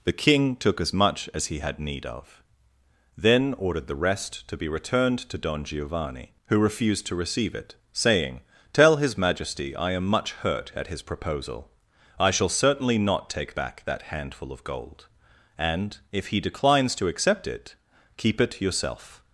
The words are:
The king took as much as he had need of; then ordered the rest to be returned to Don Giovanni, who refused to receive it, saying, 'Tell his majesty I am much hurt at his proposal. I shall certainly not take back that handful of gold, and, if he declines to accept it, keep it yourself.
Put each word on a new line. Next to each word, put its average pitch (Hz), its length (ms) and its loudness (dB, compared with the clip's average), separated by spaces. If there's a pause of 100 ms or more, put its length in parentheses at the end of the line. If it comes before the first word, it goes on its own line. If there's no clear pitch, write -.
The 120 100 0
king 139 420 4
took 104 260 0
as 82 120 -2
much 95 400 2
as 80 140 -4
he 76 120 -6
had 71 200 -6
need 69 280 -6
of; - 340 -14 (720)
then 127 440 4
ordered 82 260 -2
the 71 100 -4
rest 90 520 -2
to 82 100 -8
be 80 100 -4
returned 123 520 0 (100)
to - 80 -8
Don 76 260 -4
Giovanni, 73 720 -6 (140)
who 214 100 4
refused 160 500 2
to 87 140 -4
receive 95 320 -2
it, - 220 -12 (180)
saying, 78 480 2 (320)
'Tell 156 220 8
his 143 200 0
majesty 85 600 -2
I 87 160 -2
am 92 160 -2
much 104 240 0
hurt - 440 -4
at 69 120 -6
his - 160 -10
proposal. 69 680 -8 (500)
I 95 120 4
shall 92 180 2
certainly 135 480 2
not 101 320 0
take - 260 -8
back 65 300 -6
that - 200 -6
handful 69 500 -10
of 64 100 -16
gold, - 440 -10 (500)
and, 82 400 -2 (160)
if 98 140 -4
he 104 120 2
declines 139 560 2
to 95 120 0
accept - 380 0
it, - 300 -10 (400)
keep - 240 0
it 117 220 0
yourself. - 600 -4 (120)